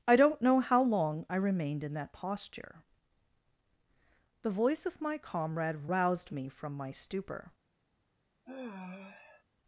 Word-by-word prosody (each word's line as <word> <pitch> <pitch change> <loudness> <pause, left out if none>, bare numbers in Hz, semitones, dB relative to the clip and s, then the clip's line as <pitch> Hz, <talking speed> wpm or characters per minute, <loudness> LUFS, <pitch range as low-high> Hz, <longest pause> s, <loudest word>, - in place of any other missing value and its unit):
I 240 - +10
don't 290 +2 +7
know 255 +2 +7
how 250 -1 +5
long 165 -11 +1
I 180 - -3
remained 170 -7 0
in 150 -1 -6
that 150 -2 -7
posture. 200 +2 -9 1.6
The 225 - -1
voice 250 - +1
of 345 - -8
my 305 0 -3
comrade 160 - -4
roused 180 -1 +1
me 135 -1 -6
from 145 +1 -10
my 135 -1 -8
stupor. 190 +7 -8
185 Hz, 125 wpm, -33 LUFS, 155-245 Hz, 1.6 s, I